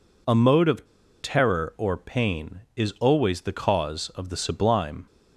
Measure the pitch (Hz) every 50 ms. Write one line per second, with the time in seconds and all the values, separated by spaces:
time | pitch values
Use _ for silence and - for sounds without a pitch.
0 | _ _ _ _ _ - 117 117 117 131 135 165 175 160 127 - - _ _ _
1 | _ _ _ _ - - - 139 135 113 92 82 80 - - - 110 98 90 87
2 | _ - - 123 117 104 87 78 76 80 85 92 - _ _ - 110 104 - _
3 | 120 127 151 156 127 95 90 87 _ 101 - - - 113 101 87 78 73 78 80
4 | - - - - 92 90 90 - - - 82 - 98 110 117 104 82 73 76 85
5 | 90 _ _ _ _ _ _